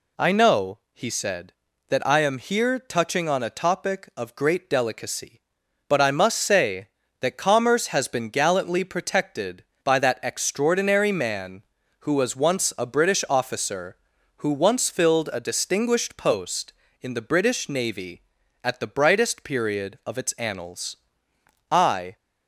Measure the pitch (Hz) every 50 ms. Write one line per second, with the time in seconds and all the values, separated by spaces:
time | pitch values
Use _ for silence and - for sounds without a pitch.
0 | _ _ _ - 135 170 196 214 233 220 151 107 95 92 101 _ _ _ _ _
1 | - 117 - - - 104 92 87 90 90 _ _ _ _ _ _ _ _ 139 135
2 | - - 143 156 151 143 135 127 - - 196 208 233 247 254 254 _ _ - 175
3 | 170 - - 185 170 156 143 131 120 110 _ - - 170 190 - - 196 196 190
4 | - - _ - 120 113 _ - 139 151 175 185 _ _ 143 131 120 113 107 -
5 | - 104 - - - - _ _ _ _ _ _ _ _ _ _ _ _ 143 139
6 | 143 139 139 156 190 226 - - - - 208 185 143 107 95 92 101 _ _ _
7 | _ _ _ _ - 127 _ - - 190 208 226 233 240 240 233 - - - 147
8 | 120 - - 120 117 107 - 139 143 165 185 190 - 175 175 180 185 185 - 180
9 | - - - 196 180 - _ - 101 92 90 90 _ _ _ _ _ 135 131 135
10 | 131 131 123 - - 123 - - - - - - 143 156 180 190 196 202 202 202
11 | 208 208 202 170 127 113 107 98 95 92 92 95 _ _ _ _ _ _ _ _
12 | - 151 147 139 131 117 - 131 143 165 185 185 - - - - 123 123 113 143
13 | 160 185 196 - - - 143 131 123 - 117 104 - - 104 92 87 92 - _
14 | _ _ _ _ _ _ _ _ - 147 147 135 160 202 247 254 - - - -
15 | 170 160 160 160 156 151 - 120 117 117 110 - - _ 180 202 233 233 240 226
16 | - - - - - 160 120 98 90 - - - - - _ _ _ _ _ _
17 | - 127 120 117 110 _ 156 175 185 240 247 - - - 143 131 120 117 104 104
18 | 92 90 85 - _ _ _ _ _ _ _ _ - 123 123 _ - 107 _ 139
19 | 143 156 190 202 233 220 - - _ - 143 123 113 107 101 101 98 98 - _
20 | _ 120 - 127 117 - - - 117 110 98 92 87 87 90 - - - - _
21 | _ _ _ _ _ _ _ _ _ _ _ _ _ _ 151 175 180 147 104 92
22 | 90 92 101 _ _ _ _ _ _